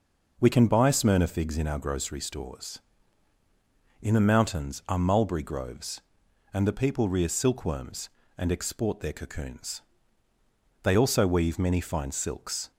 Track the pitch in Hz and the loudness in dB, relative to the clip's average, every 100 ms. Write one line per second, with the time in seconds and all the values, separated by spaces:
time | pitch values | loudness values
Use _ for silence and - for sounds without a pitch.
0 | _ _ _ _ 120 127 113 110 131 143 | _ _ _ _ 4 6 6 6 4 4
1 | 110 95 85 - 78 76 76 73 71 69 | 4 4 2 0 -4 -2 -4 -4 -4 -6
2 | - 69 - 71 64 - - - _ _ | -6 -8 -8 -10 -12 -14 -16 -16 _ _
3 | _ _ _ _ _ _ _ _ _ _ | _ _ _ _ _ _ _ _ _ _
4 | 101 110 101 110 107 80 71 67 - 92 | 2 4 6 4 2 -2 -6 -10 -4 0
5 | 90 104 104 85 67 71 64 60 - - | 2 2 2 -2 -4 -8 -8 -12 -14 -14
6 | _ _ _ _ _ 98 101 - 135 135 | _ _ _ _ _ 0 0 0 -2 0
7 | 104 92 85 - 127 127 - 69 64 - | 0 2 0 0 0 0 -4 -6 -8 -14
8 | - _ _ - 90 87 - - 104 - | -16 _ _ -6 -4 -2 -6 -4 -4 -4
9 | 78 - - - 67 62 - - _ _ | -8 -8 -10 -8 -10 -10 -14 -14 _ _
10 | _ _ _ _ _ _ _ _ 101 98 | _ _ _ _ _ _ _ _ 2 4
11 | 135 - 98 87 85 80 90 90 - 85 | 4 4 4 4 2 0 0 0 -2 -6
12 | 69 - - 65 - - - | -6 -6 -6 -8 -8 -10 -10